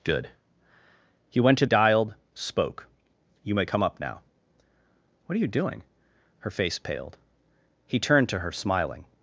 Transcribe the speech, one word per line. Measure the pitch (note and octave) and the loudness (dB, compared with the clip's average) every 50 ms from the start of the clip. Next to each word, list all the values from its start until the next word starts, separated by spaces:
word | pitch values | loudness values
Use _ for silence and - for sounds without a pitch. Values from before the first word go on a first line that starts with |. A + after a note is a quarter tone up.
| _ | _
"Good." | D#2+ D#2 C2+ B1+ - - _ _ _ _ _ _ _ _ _ _ _ _ _ _ _ _ _ _ _ | -2 -2 -2 -4 -8 -18 _ _ _ _ _ _ _ _ _ _ _ _ _ _ _ _ _ _ _
He | - B2+ | -2 2
went | A#2+ C3 C3+ C3 | 4 4 4 4
to | C#3 | 4
dialed, | A#2 A#2 G#2+ A2 A2 A2 A2 A2+ G#2+ - _ _ _ _ | 4 4 4 6 6 4 4 2 -2 -6 _ _ _ _
spoke, | - - - - G#2+ E2 C2+ - - - _ _ _ _ _ _ _ _ _ _ _ | -14 -14 -6 -2 -2 -2 -2 -4 -14 -20 _ _ _ _ _ _ _ _ _ _ _
"You | _ G#2 G2+ | _ -2 -2
may | G2+ | -2
come | F#2 - - G2+ | 0 0 0 0
up | G2 E2+ - - | 0 -2 -2 -6
now." | D2 B1 A1 - _ _ _ _ _ _ _ _ _ _ _ _ _ _ _ _ _ _ _ _ _ | -10 -10 -10 -12 _ _ _ _ _ _ _ _ _ _ _ _ _ _ _ _ _ _ _ _ _
"What | - E3+ | -6 -4
are | A3+ | -4
you | G#3+ | -2
doing?" | A2+ G2+ C3 F#3 - - A2 - _ _ _ _ _ _ _ _ _ _ _ | -2 -2 -2 -2 -2 -6 -10 -16 _ _ _ _ _ _ _ _ _ _ _
her | - G#2 | -10 -8
face | - - G2 E2+ - - | -2 -2 -2 -2 -2 -6
paled. | _ - D2+ C2 C2+ - - _ _ _ _ _ _ _ _ _ _ _ _ _ _ | _ -6 -6 -6 -8 -12 -16 _ _ _ _ _ _ _ _ _ _ _ _ _ _
He | _ - A#2+ | _ -4 -4
turned | - - D3 C#3+ B2+ G#2 | 2 4 4 4 4 2
to | - F#2 | -2 -4
her, | E2+ E2+ | -4 -6
smiling. | - - - G2 F#2+ F#2 E2 C#2 A#1+ D#2+ - _ _ _ | -8 -6 -4 -2 0 0 0 -2 -6 -12 -18 _ _ _